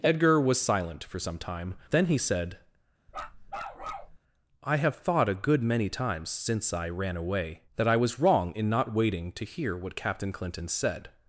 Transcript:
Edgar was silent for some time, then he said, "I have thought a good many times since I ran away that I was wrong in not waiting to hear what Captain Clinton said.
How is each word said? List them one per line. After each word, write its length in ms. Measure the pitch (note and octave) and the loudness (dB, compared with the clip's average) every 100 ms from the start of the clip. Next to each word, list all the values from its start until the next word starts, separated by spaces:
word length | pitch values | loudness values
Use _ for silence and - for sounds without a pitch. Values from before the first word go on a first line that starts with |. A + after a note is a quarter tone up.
Edgar 380 | D3+ D#3+ E3 D#3 | 2 4 6 6
was 180 | C3 B2+ | 6 4
silent 440 | - G2+ E2+ D2 | 2 2 0 -8
for 160 | - F2+ | -10 -8
some 180 | - E2 | -6 -6
time, 380 | - E2+ F2+ F#2 - | -8 -8 -8 -10 0
then 160 | D#3 F3+ | 2 4
he 100 | C#3+ | 2
said, 400 | - F#2 F2 - _ _ _ _ - - - - - - - - - - - - _ _ _ _ | 2 0 -2 -8 _ _ _ _ -16 -14 -14 -16 -14 -12 -12 -10 -12 -12 -14 -20 _ _ _ _
"I 140 | C3+ D3 | -2 0
have 180 | D3+ - | 0 0
thought 340 | - E3+ A2 | 0 2 2
a 60 | F#2+ | 2
good 260 | A#2+ D3 | 2 2
many 260 | A#2 A#2 G2+ | 4 2 0
times 400 | - B2+ E2 D#2+ | -2 -4 -4 -6
since 460 | - - A2+ - | -8 -4 -2 -2
I 160 | F2 E2+ | -4 -4
ran 260 | F2 F#2+ E2+ | -4 -4 -4
away 460 | E2+ G2 D#2+ D#2+ _ - | -2 -2 -4 -8 _ -2
that 120 | A2+ | 2
I 80 | A2+ | 4
was 220 | A#2+ A#2+ | 2 4
wrong 340 | F3 C3+ A2+ G#2+ | 4 4 2 -2
in 120 | G#2+ | 0
not 240 | A2+ C3 | 2 0
waiting 400 | A2 A2+ F2+ F2 | 2 2 0 -6
to 120 | - G#2+ | -8 -10
hear 320 | - C3 F2+ | -6 -4 -4
what 160 | F2+ | -8
Captain 380 | - G#2+ F#2+ G2 | -6 -6 -4 -6
Clinton 360 | - F#2 F2 E2+ | -4 -8 -6 -8
said. 420 | - A#2+ D2+ - _ | -2 -2 -4 -14 _